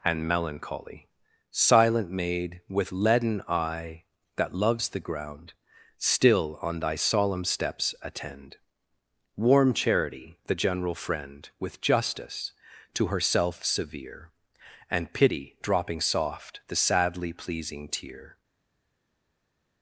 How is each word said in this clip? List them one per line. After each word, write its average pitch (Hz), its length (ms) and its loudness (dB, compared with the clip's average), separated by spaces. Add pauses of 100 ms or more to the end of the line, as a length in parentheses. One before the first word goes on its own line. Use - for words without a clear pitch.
And 82 240 0
Melancholy, 78 800 -2 (420)
silent 113 580 4
maid, 87 580 -2
With 95 240 0
leaden 110 560 2
eye, 82 560 -4 (320)
that 82 200 -2
loves 113 340 2
the 98 100 -6
ground, 76 540 -8 (440)
Still 90 640 4
on 85 180 -2
thy 80 160 0
solemn 98 500 0
steps - 560 -2
attend: 69 540 -12 (800)
Warm 131 380 6
Charity, 80 600 0 (100)
the 98 80 2
general 90 400 0
friend, 71 520 -6 (120)
With - 220 -6
Justice, - 680 0 (440)
to 104 120 2
herself 87 560 0
severe, 73 680 -6 (580)
And 87 240 -2
Pity 82 480 2
dropping 87 400 0
soft - 680 -4
the - 80 -8
sadly 87 560 2
pleasing 76 560 -8
tear. 67 500 -10 (1400)